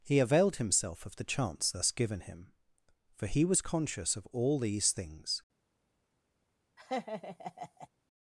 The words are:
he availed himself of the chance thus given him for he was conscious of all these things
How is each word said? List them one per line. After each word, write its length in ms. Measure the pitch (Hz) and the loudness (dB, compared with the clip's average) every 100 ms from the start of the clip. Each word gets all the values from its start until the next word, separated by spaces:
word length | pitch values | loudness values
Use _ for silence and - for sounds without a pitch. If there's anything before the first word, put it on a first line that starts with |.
he 160 | - 143 | 4 4
availed 360 | 117 151 196 | 6 6 4
himself 500 | - 113 - 98 82 | 2 2 2 0 -8
of 100 | 98 | -12
the 80 | - | -10
chance 480 | - - 113 73 - | -4 -2 -2 0 -2
thus 200 | 92 - | 2 0
given 300 | - 113 101 | 2 0 -2
him 320 | - 85 87 _ _ _ _ _ _ | -8 -14 -18 _ _ _ _ _ _
for 140 | - 104 | -8 0
he 180 | 139 | 2
was 160 | 175 185 | 4 2
conscious 560 | - 165 147 - - | 0 -2 -2 -4 -4
of 120 | 107 - | -4 -6
all 320 | 123 127 147 | -2 0 2
these 320 | 113 104 - | 0 2 0
things 520 | - 85 78 - - _ _ _ _ _ _ _ _ _ _ _ _ _ - - 254 214 214 180 - 185 - 175 _ 180 _ _ _ | 0 -8 -12 -6 -6 _ _ _ _ _ _ _ _ _ _ _ _ _ -20 -6 -6 -4 -10 -10 -12 -14 -12 -16 _ -20 _ _ _